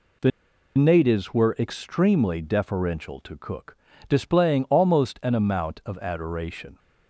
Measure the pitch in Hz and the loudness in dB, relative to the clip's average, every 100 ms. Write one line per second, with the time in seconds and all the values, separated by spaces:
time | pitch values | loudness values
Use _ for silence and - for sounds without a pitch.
0 | _ _ 131 - _ _ _ 139 147 175 | _ _ -2 -2 _ _ _ 2 4 6
1 | 127 107 92 117 113 - 117 - - - | 4 2 0 0 0 0 -6 -6 -10 0
2 | 190 190 101 82 78 104 - 95 90 82 | 2 2 0 -2 -2 -2 -2 -4 -2 -4
3 | - 69 - 78 - - - _ _ - | -10 -16 -14 -16 -10 -12 -12 _ _ -20
4 | - 139 - 170 170 143 131 147 185 160 | -2 -2 2 2 2 0 2 2 4 2
5 | 127 - 127 117 104 95 80 - - 95 | 0 -4 -2 0 0 -2 -4 -8 -12 -10
6 | 95 82 82 82 82 - 98 92 _ _ | -8 -6 -6 -6 -8 -10 -18 -20 _ _